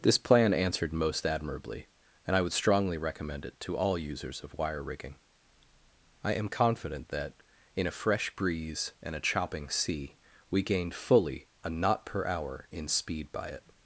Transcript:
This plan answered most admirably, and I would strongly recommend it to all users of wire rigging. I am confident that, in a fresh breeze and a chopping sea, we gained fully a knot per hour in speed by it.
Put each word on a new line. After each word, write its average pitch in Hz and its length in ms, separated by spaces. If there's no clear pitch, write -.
This 110 140
plan 117 360
answered 85 400
most 80 320
admirably, 76 640
and 95 100
I 95 60
would 87 120
strongly 98 440
recommend 76 480
it - 160
to 85 160
all 92 200
users 73 440
of - 160
wire 78 240
rigging. 69 340
I 101 100
am 104 160
confident 87 600
that, 73 240
in 92 100
a 87 60
fresh - 440
breeze 80 680
and 80 140
a 78 40
chopping 82 500
sea, - 480
we 95 140
gained 90 320
fully 87 520
a 85 60
knot 85 360
per 95 200
hour 78 460
in 78 160
speed 78 440
by - 160
it. - 160